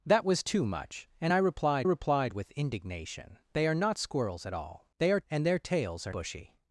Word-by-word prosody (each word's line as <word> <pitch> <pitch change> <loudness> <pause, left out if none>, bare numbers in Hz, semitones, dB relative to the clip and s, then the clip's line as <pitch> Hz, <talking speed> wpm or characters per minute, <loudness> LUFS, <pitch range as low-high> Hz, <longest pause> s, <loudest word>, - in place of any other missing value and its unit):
That 215 +1 +6
was 185 -4 +3
too 210 - +1
much, 100 - -6
and 165 +2 +3
I 180 - +7
replied 155 -5 +2
replied 145 - +2
with 100 0 -8
indignation, 105 - -6
"They 155 +1 +3
are 160 - +3
not 210 +4 +1
squirrels 115 - -2
at - - -8
all; - - -9
they 170 +3 +4
are 200 -1 +4
and 150 0 0
their 180 +1 +4
tails 130 - -2
are - - -6
bushy." - - -8
155 Hz, 205 wpm, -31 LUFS, 125-180 Hz, -, I